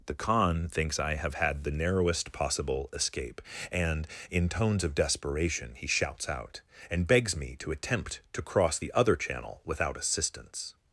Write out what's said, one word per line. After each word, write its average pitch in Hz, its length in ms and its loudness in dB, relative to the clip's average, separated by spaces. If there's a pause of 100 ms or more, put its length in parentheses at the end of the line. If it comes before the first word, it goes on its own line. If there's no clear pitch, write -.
The - 80 -6
khan 87 540 2
thinks 80 320 -2
I 76 160 0
have 76 200 -4
had 73 280 0
the 73 80 -2
narrowest 85 600 2
possible 71 640 -2
escape, - 480 -4 (300)
and 80 360 0 (220)
in 87 200 4
tones 107 340 2
of 76 120 -2
desperation 76 800 0
he - 120 -8
shouts - 400 -2
out - 340 -6 (280)
and 85 180 2
begs 123 280 6
me 64 240 -6
to - 120 -6
attempt - 500 -4 (120)
to - 80 -4
cross 87 380 2
the - 160 -6
other 107 220 6
channel 58 500 -6
without 78 320 -2
assistance. - 760 -6 (180)